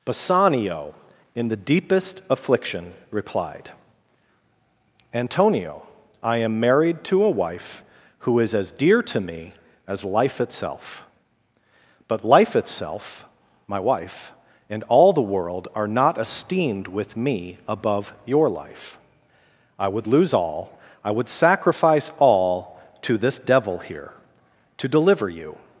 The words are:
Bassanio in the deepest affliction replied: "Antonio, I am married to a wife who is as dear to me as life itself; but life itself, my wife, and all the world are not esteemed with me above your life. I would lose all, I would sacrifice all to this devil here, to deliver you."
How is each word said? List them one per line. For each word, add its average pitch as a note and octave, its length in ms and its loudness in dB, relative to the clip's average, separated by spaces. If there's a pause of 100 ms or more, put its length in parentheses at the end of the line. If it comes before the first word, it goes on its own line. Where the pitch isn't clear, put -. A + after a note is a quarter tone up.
Bassanio A#2 920 0 (400)
in A#2+ 140 -2
the A2 80 -2
deepest F3+ 680 0
affliction G2 680 -2 (160)
replied: F2+ 580 -6 (1400)
"Antonio, A#2+ 720 0 (400)
I A#2 140 0
am A2+ 220 0
married D#3 460 2
to G3 180 2
a G#3+ 60 4
wife F2+ 540 -4 (360)
who A#2+ 200 2
is A2+ 160 0
as G2 160 0
dear G#3 320 2
to - 180 -4
me E2+ 320 -10 (340)
as F#2+ 160 -8
life G#2+ 380 -2
itself; - 600 -8 (1040)
but A2+ 180 -4
life D#3+ 300 6
itself, - 680 -6 (420)
my G2+ 120 -4
wife, G2 520 -4 (400)
and G#2+ 160 -6
all E3 260 8
the D#3+ 80 2
world F#2 540 -4
are G#2+ 120 -2
not B2+ 320 2
esteemed A2+ 680 -4
with G2 280 -6
me A2+ 520 -4
above G#2 440 -2 (140)
your C#3+ 240 2
life. - 480 -10 (800)
I G2 100 0
would G#2+ 200 -2
lose D3 260 4
all, E2+ 460 -4 (260)
I G#2 60 -2
would A2+ 180 -2
sacrifice E3 880 2
all F#2 600 2 (240)
to A2+ 160 0
this B2 180 -2
devil G#2 400 2
here, D2+ 360 -14 (640)
to - 100 -6
deliver D#3 420 2
you." D#2+ 300 -12 (220)